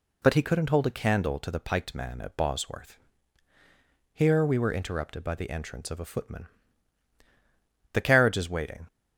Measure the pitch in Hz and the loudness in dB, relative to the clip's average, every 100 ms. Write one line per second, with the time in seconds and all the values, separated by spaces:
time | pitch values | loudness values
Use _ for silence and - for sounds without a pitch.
0 | _ _ 135 151 - 175 151 151 135 - | _ _ 4 4 0 0 2 2 0 -2
1 | 110 107 80 71 - 87 - 92 - - | 0 2 0 -4 -6 -8 -2 -2 -2 -8
2 | 64 62 50 - 76 65 - - - - | -8 -8 -10 -2 -2 -2 -8 -12 -14 -20
3 | _ _ _ _ _ _ _ _ _ _ | _ _ _ _ _ _ _ _ _ _
4 | _ - 156 156 151 127 117 95 92 85 | _ 2 4 4 4 2 2 -2 -4 -4
5 | 76 - 85 85 92 80 80 67 - 82 | -6 -6 -6 -6 -6 -6 -8 -12 -10 -8
6 | 85 - - - 87 _ _ _ _ _ | -6 -8 -8 -14 -14 _ _ _ _ _
7 | _ _ _ _ _ _ _ _ _ - | _ _ _ _ _ _ _ _ _ -4
8 | - 131 123 98 85 85 78 - 82 _ | 6 6 6 2 -2 -4 -6 -10 -18 _
9 | _ | _